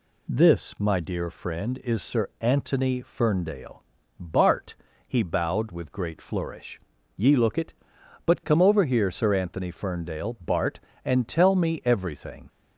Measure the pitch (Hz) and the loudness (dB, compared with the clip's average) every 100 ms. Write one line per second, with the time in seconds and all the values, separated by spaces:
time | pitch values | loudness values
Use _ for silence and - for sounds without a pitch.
0 | _ _ - 123 170 - - - 104 95 | _ _ -6 4 4 4 0 -4 0 0
1 | 85 87 85 - 92 82 107 127 120 113 | 0 -4 -4 -6 -6 -4 -4 -4 -2 -4
2 | - 117 101 _ 117 139 - 131 131 127 | -2 -4 -4 _ 0 0 -2 -2 0 -2
3 | - - 117 95 80 69 62 - _ _ | -6 -2 0 2 -2 -6 -12 -18 _ _
4 | _ _ 85 104 185 - - - _ _ | _ _ -2 2 2 2 -6 -20 _ _
5 | _ 127 92 90 85 95 113 85 82 - | _ -2 0 -2 0 -2 -4 -8 -8 -6
6 | 87 80 - 104 76 60 - - _ _ | -6 -8 -6 -4 -4 -8 -16 -18 _ _
7 | _ - 120 139 113 - 165 _ _ _ | _ 0 2 4 2 0 -6 _ _ _
8 | - - - 175 - 156 185 208 147 120 | -20 -6 0 0 2 4 4 4 2 2
9 | 98 - 107 98 90 95 90 - 98 87 | 0 0 2 2 0 -4 -6 -6 -4 -4
10 | 82 78 101 120 85 85 110 - _ _ | -4 -6 -6 -8 -2 0 0 -6 _ _
11 | 139 127 117 - 185 190 165 165 123 113 | -2 0 0 2 4 4 0 -2 0 0
12 | 92 73 - 64 - _ _ | 0 -6 -12 -14 -20 _ _